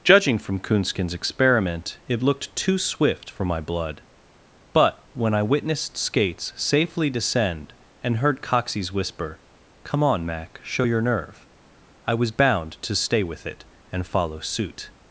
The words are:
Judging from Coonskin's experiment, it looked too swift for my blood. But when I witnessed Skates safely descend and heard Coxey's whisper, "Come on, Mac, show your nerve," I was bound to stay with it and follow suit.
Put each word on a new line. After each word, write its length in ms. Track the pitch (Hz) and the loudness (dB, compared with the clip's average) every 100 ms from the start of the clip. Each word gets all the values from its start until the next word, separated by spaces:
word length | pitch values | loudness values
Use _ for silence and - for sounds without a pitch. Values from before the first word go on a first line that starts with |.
Judging 360 | - 196 156 110 | 8 6 6 0
from 200 | - 98 | 0 -4
Coonskin's 540 | - 107 95 - 87 | 2 2 2 -2 -4
experiment, 840 | 87 - - 131 120 92 82 - - - | -4 -8 2 4 4 2 -2 -8 -14 -4
it 160 | 120 | 0
looked 320 | 127 135 - | 0 0 -4
too 240 | - - 190 | -4 0 0
swift 500 | - - 147 85 - | -2 0 0 0 -10
for 160 | - | -4
my 160 | 92 82 | -2 -2
blood. 400 | 78 85 80 73 - - _ - - - - | -4 -4 -4 -8 -16 -20 _ -20 -20 -20 0
But 320 | 160 123 - - | 4 4 2 -14
when 220 | 131 113 | -2 2
I 80 | 107 | 2
witnessed 520 | 107 139 160 151 - | 2 0 0 -4 -6
Skates 580 | - - 127 98 85 - | -6 -2 0 0 -2 -12
safely 540 | - - 147 165 - 151 | -6 0 0 0 -2 -2
descend 640 | 120 - 123 101 80 73 - - _ | -2 -2 0 0 -2 -10 -20 -20 _
and 160 | 127 113 | -2 0
heard 240 | 147 131 | 0 0
Coxey's 500 | - 123 - 107 90 | -2 -2 -2 -6 -4
whisper, 480 | 98 90 - 80 80 - - - _ | -4 -4 -6 -10 -10 -20 -20 -20 _
"Come 180 | - 143 | -6 0
on, 240 | 147 98 | 2 0
Mac, 340 | 82 80 80 - | -2 -6 -10 -16
show 240 | - - | -8 0
your 180 | 120 117 | 2 2
nerve," 460 | 117 107 - - - _ - - - - - | 2 0 -4 -16 -20 _ -20 -20 -20 -10 -4
I 80 | |
was 160 | 117 117 | 0 0
bound 440 | - 135 98 80 - | 4 4 4 -2 -10
to 120 | - | -4
stay 280 | 101 - 117 | -4 0 0
with 240 | 87 76 82 | 0 -4 -10
it 180 | - - - - | -12 -20 -20 -8
and 160 | 92 90 | -6 -2
follow 320 | 98 82 78 | 0 0 -4
suit. 520 | - - 104 - - - - | -8 -4 -4 -6 -18 -20 -20